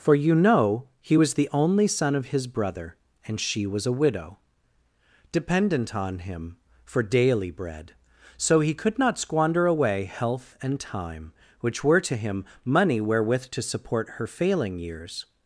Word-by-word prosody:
For, 150 - +6
you 150 +3 +3
know, 135 - +4
"he 155 - +1
was 155 -2 +5
the 145 -2 +1
only 185 +8 +3
son 150 -9 +1
of 135 -3 -2
his 135 -2 -2
brother, 95 -8 -6 0.3
and 110 -1 -6
she 105 -2 -1
was 100 +1 -4
a 125 - 0
widow;" 125 - -1 0.9
dependent 170 - 0
on 95 -3 -5
him 85 -2 -11 0.3
for 125 - -1
daily 120 -5 +2
bread. 85 -3 -12 0.4
So 160 -1 +4
he 155 +1 +1
could 220 - -2
not 255 -4 +2
squander 160 +2 +2
away 130 - +1
health 125 +5 -6
and 135 +1 -3
time, 80 -6 -10 0.3
which 120 -1 -3
were 160 +6 +6
to 170 -6 -3
him 100 -4 -5 0.2
money 155 - +3
wherewith 110 +4 +1
to 125 - -4
support 115 -1 -4
her 115 - -5
failing 135 - -1
years. 85 -1 -10
125 Hz, 165 wpm, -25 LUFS, 100-155 Hz, 0.9 s, For